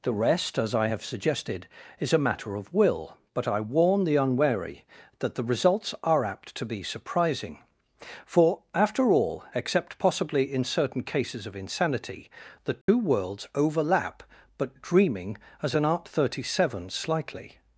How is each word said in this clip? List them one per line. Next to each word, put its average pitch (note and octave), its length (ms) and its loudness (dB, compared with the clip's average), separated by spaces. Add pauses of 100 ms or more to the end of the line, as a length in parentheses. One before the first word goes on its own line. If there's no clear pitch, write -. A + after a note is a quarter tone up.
The B2+ 100 0
rest, B2 440 0
as A2+ 160 -2
I A2 140 2
have G#2+ 180 -4
suggested, A2 600 -4 (320)
is - 120 -2
a E3 60 4
matter A2+ 380 0
of G#2 180 -8
will, D#3 460 2 (160)
but - 120 -2
I G#2+ 140 0
warn E3+ 440 2
the D3+ 120 2
unwary B2+ 720 0 (320)
that A#2 160 -4
the A#2+ 100 -4
results F3+ 580 2
are D#3 220 2
apt - 300 -8
to - 100 -8
be G#2+ 180 -6
surprising. C3 760 -4 (680)
For, E3+ 380 4 (120)
after G#3+ 380 2
all, F2+ 320 0 (100)
except - 440 -4
possibly D3+ 520 0
in C3 140 0
certain C3 380 -2
cases A#2 440 -4
of F#2+ 80 -10
insanity, G#2 760 -4 (340)
the C#3 100 -2
two - 220 2
worlds G#2 580 0
overlap D3+ 680 0 (340)
but - 260 -6
DREAMING A2 540 2 (260)
AS C#3 120 -2
AN D3+ 100 2
ART E3 240 0
thirty - 460 -2
seven G2+ 380 0
slightly. - 680 -6 (200)